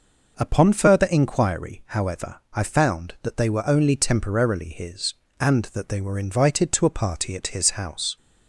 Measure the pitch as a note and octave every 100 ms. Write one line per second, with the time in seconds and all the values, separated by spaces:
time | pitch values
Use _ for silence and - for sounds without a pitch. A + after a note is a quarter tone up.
0 | _ _ _ - - - F3+ G3+ G#3 F#3+
1 | F#3+ E3 C3+ - G#2 E2 D#2+ F#2 - A2
2 | F#2+ E2+ - - _ - G#2 - D3+ E2+
3 | F2 - A#2 - A2+ G#2+ B2+ D3 D3 C#3
4 | - A#2 G2+ G#2+ B2 F#2+ E2+ - F2 F#2
5 | - - _ _ C#3 C3 G#2+ - - G2+
6 | G2 G2 G2 A#2+ C#3+ - F3+ - E3 -
7 | G#2 E2 - F#2 - G2 - - F2+ D2
8 | - - _ _